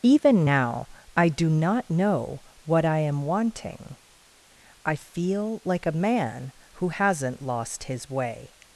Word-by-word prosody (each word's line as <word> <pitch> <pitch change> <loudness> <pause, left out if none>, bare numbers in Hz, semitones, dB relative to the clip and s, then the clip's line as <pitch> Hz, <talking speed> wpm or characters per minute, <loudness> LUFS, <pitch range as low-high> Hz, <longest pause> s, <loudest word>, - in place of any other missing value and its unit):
Even 260 - +7
now 135 -5 +2 0.3
I 170 0 +6
do 165 +1 +1
not 170 +9 +1
know 180 -5 0 0.2
what 165 0 +3
I 155 -1 +2
am 145 -2 -1
wanting. 210 +8 -4 0.9
I 155 - +2
feel 200 +8 -4
like 180 -2 -2
a 165 - +1
man 195 - -1 0.2
who 180 0 -2
hasn't 160 -8 0
lost 120 -4 -5
his 130 +1 -8
way. 130 -4 -5
165 Hz, 135 wpm, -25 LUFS, 140-200 Hz, 0.9 s, Even